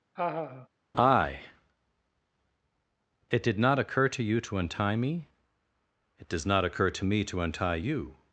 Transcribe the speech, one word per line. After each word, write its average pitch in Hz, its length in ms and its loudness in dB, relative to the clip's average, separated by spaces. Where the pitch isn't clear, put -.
I. 113 420 4
It 120 120 2
did 104 160 2
not 131 200 4
occur 131 300 2
to 127 160 -4
you 110 160 2
to - 160 -6
untie 101 400 0
me; 147 320 -4
it - 120 -20
does 82 160 -4
not 98 180 4
occur 90 280 2
to - 120 -6
me 101 220 2
to 90 160 -4
untie 85 400 -2
you. 113 360 -6